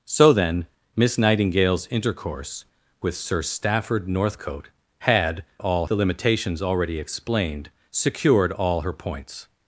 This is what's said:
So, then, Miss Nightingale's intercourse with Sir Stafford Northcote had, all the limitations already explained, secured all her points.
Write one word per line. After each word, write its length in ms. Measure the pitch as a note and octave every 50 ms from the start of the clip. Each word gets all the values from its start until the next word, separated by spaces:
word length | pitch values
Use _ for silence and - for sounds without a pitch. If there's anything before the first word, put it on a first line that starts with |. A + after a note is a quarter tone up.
| _
So, 260 | - - - D3+ D#3 C3
then, 320 | G#2 F2+ E2 E2+ F2 E2+ _ _ _ _ _ _
Miss 240 | A2+ A#2 B2 - -
Nightingale's 680 | A2+ A2 A2 G#2 G#2 F#2+ E2+ G2 F#2+ F#2 F#2 F2 -
intercourse 760 | - B2 A2+ G#2+ A#2+ F#2 - - F2 C#2+ C2+ C#2 - - - - _ _ _ _ _ _ _ -
with 120 | F2+ E2
Sir 280 | - - - F#2+ E2 D#2
Stafford 640 | - - - - G#2 G#2+ A2+ G#2+ - A#2 G#2+ F2 F#2+
Northcote 640 | F#2 F#2 G2+ G#2+ G#2 - - D#2 C#2 D2 - - _ _ _ _ _
had, 460 | _ - B2+ A#2 G2+ E2 D#2+ E2+ F2+ - _ _
all 300 | _ - F#2+ F2+ F2 E2+ D#2+
the 80 | A2
limitations 640 | G2+ G#2 F#2 E2+ - - A#2+ A2+ G#2+ - G2 E2+ D#2+
already 400 | F#2 F#2 F#2+ F2+ F2 E2 E2 D#2
explained, 720 | D2 - - - _ A2+ A#2 A2 F#2 D#2 D2+ D2 D2 - _ _ _ _
secured 640 | - - - C#3 - - - D#3 B2+ G#2 F#2 F2
all 300 | F#2 - F#2+ F2+ F2 E2
her 100 | D2+ F2+
points. 560 | E2 - - F#2+ D2+ C#2+ C#2 - - - - _ _ _ _